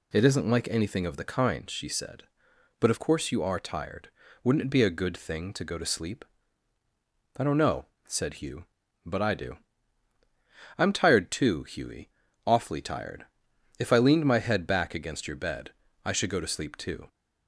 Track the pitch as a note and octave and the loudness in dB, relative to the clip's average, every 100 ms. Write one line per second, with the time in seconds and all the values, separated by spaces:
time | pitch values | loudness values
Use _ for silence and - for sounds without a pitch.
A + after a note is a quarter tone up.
0 | _ D#3 C#3+ C3+ G2 A#2+ - A2+ G#2 F#2+ | _ 4 4 4 2 0 2 0 0 0
1 | F2 C#2+ - - B2+ C2+ - - D2 - | -4 -6 -6 0 0 -2 -8 -10 -6 -8
2 | - - _ _ _ _ _ _ A2+ A2+ | -8 -16 _ _ _ _ _ _ 2 2
3 | - D#3 - A#2 F2+ F2+ - D#2+ - - | 0 0 0 -2 -2 -4 -6 -8 -8 -14
4 | - _ - - A#2 D#3 C3+ C3+ G#2 E2+ | -18 _ -20 -2 2 2 2 2 2 2
5 | F2+ - - D#2+ F2+ - D#2+ E2 D#2+ - | -4 -4 -8 -6 -6 -8 -8 -6 -4 -4
6 | E2 A2+ - _ _ _ _ _ _ _ | -6 -10 -16 _ _ _ _ _ _ _
7 | _ _ _ - C#3 D3 D3 C2+ - _ | _ _ _ -4 0 4 2 2 -6 _
8 | _ - D#2 - C#2+ C2+ - _ _ _ | _ -4 -4 -6 -12 -12 -18 _ _ _
9 | E2+ F#2+ G#2+ G2 B1+ - _ _ _ _ | -6 -2 0 -2 -6 -12 _ _ _ _
10 | _ _ _ _ _ - - - F#3 F#3+ | _ _ _ _ _ -20 -18 0 0 4
11 | F3+ A#2 F2 - C3 D2+ B1+ - A#1+ A#1 | 6 6 4 0 0 0 -6 -12 -12 -12
12 | - _ _ _ - A#2 - D2+ - C#2 | -18 _ _ _ 2 2 2 -8 -6 -8
13 | - - - _ _ _ _ _ A2 A#2+ | -8 -14 -20 _ _ _ _ _ 4 6
14 | B2+ D#3+ C#3+ A#2 A#2 G#2 E2 F#2+ E2 E2+ | 8 6 4 2 2 -2 0 -2 0 -6
15 | D#2 D2+ - C#2 E2+ B1 - _ _ _ | -8 -8 -8 -6 -6 -6 -12 _ _ _
16 | F#2+ F#2 F#2+ F#2 D#2+ - D2+ - - D#2+ | -4 -2 -2 -2 -4 -6 -8 -8 -8 -8
17 | - _ _ _ | -12 _ _ _